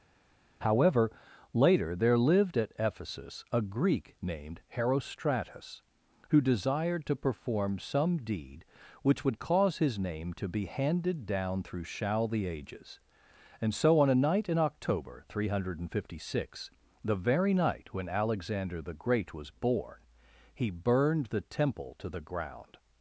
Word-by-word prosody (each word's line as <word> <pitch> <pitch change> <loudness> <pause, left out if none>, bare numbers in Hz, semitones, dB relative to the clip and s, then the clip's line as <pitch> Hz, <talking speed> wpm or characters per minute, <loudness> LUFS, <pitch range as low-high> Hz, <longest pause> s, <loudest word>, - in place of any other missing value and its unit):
However, 115 0 +5 0.4
later 85 +2 +5
there 120 +5 +5
lived 175 +7 +5
at 110 -3 +1
Ephesus 110 -1 -5
a 120 - +2
Greek 135 - -1
named 80 -2 -7
Herostratus 130 +3 -2 0.5
who 150 - +8
desired 145 - +1
to 145 - +1
perform 105 -6 -2
some 155 - +1
deed 95 - -7 0.4
which 140 +1 +3
would 130 -6 0
cause 185 0 +3
his 140 -10 +1
name 85 -2 -5
to 100 - -5
be 100 +2 -3
handed 160 - -1
down 95 -2 -2
through 90 -2 -8
shall 105 +5 -1
the 110 -3 -1
ages, 80 -6 -10 0.6
and 110 -1 0
so 160 +4 +6
on 140 - +7
a 130 - +5
night 165 +11 +3
in 165 -1 +1
October, 65 - -2
three 105 0 -2
hundred 95 -4 -3
fifty - - -6
six, - - -4 0.3
the 110 -1 +1
very 160 - +3
night 175 -3 0
when 95 -2 -5
Alexander 95 -3 -2
the 85 - -8
Great 110 +4 -1
was 75 -2 -10
born, 120 +9 -2 0.5
he 120 - -2
burned 130 - +2
the 105 -3 -2
temple 145 - -3
to - - -8
the 90 - -8
ground. 80 -4 -9
110 Hz, 145 wpm, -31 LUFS, 95-140 Hz, 0.6 s, who